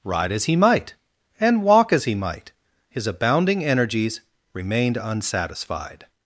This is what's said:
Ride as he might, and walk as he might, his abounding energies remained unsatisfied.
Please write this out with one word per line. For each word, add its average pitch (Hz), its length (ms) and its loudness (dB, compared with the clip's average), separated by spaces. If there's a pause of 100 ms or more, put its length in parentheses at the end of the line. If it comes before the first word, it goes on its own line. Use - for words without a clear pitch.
Ride 90 280 -2
as 107 140 -4
he 160 100 2
might, 208 400 2 (440)
and 226 240 2
walk 220 300 6
as 147 120 0
he 110 100 -2
might, 95 360 -6 (380)
his 113 180 -6
abounding 160 560 0
energies 117 580 0 (320)
remained 117 440 -2
unsatisfied. 92 1080 -6 (200)